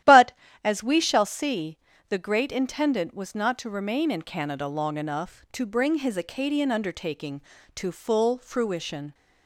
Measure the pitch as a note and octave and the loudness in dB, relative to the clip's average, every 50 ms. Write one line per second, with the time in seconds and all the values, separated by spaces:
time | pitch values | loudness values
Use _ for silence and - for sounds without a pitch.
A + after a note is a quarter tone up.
0 | _ - C#4 B3+ B3 - _ _ - - - - - G#3+ G#3 - A3 A#3 D4 E4 | _ 12 12 12 10 8 _ _ -20 -20 -20 -4 -2 -2 -2 -2 -2 0 0 2
1 | E4 - - A#3 G#3 - - - D4+ D4 C4 F3+ D#3 D#3 D#3+ _ _ _ _ _ | 2 2 2 2 2 2 -2 -6 -4 -2 -2 -4 -6 -8 -10 _ _ _ _ _
2 | _ _ G#3 F#3 - G#3 G#3 A3 C4+ C#4 - B3+ C4 B3 - - D4+ D4 C4 G#3 | _ _ -6 -6 -2 -2 -2 -2 -2 -2 -2 -4 -4 -4 -2 -2 0 0 0 0
3 | E3+ - - G3 F#3+ - - G#3+ G#3 A#3 B3+ - - A#3 G3+ G3+ G3+ G3+ A3+ C#4 | -2 -4 -6 -12 -12 -8 -6 -4 -2 -2 -4 -4 -10 -8 -8 -6 -4 -4 -2 -2
4 | E4 D#4 A3 E3 - - - E3+ D3 D3 C#3+ C#3 D3 C#3+ C#3+ D3+ D3+ D3+ D3+ D3+ | -2 -2 -2 -4 -8 -8 -8 -6 -6 -6 -6 -6 -6 -6 -4 -4 -4 -4 -4 -6
5 | D3+ D3+ D3 D3 F3 - - - - _ - - B3+ G3+ G#3 A#3+ C4 D4 E4 D4+ | -6 -6 -6 -6 -6 -8 -12 -20 -20 _ -8 -8 -8 -4 -2 -2 0 0 0 -2
6 | C4+ C4 G3+ F#3 E3+ - - - C4+ C#4+ D4 D4 D4 C4+ A#3 A3 G#3+ F#3 E3 - | -2 -4 -4 -4 -8 -8 -8 -6 -4 -2 -2 -2 0 0 -2 -2 -2 -6 -8 -6
7 | - E3+ D3 - - D3 C#3 C#3+ _ - - - - - _ - - F3+ E3 - | -6 -6 -6 -6 -8 -10 -10 -12 _ -20 -20 -20 -20 -18 _ -8 -8 -8 -8 -6
8 | - - A3 G#3+ A3+ A#3 B3 B3+ - - - B3+ A#3 G#3+ F3+ E3 - - E3+ C#3+ | -4 0 0 2 2 2 0 -2 -8 -6 -4 -4 -2 -2 -4 -6 -6 -8 -10 -10
9 | C#3+ D3 C#3+ _ _ _ _ _ _ | -10 -12 -16 _ _ _ _ _ _